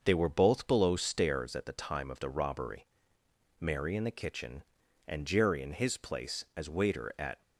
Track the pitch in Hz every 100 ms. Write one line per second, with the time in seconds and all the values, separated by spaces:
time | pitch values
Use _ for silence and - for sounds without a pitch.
0 | - 87 82 82 98 123 - 123 92 90
1 | - - 82 69 62 - - - - 73
2 | 67 65 67 69 71 69 62 52 _ _
3 | _ _ _ _ _ _ 80 71 76 104
4 | 113 - - - 58 67 - _ _ _
5 | - 78 73 98 107 76 67 87 123 -
6 | - 65 64 - - - 73 80 101 82
7 | 57 - 71 - _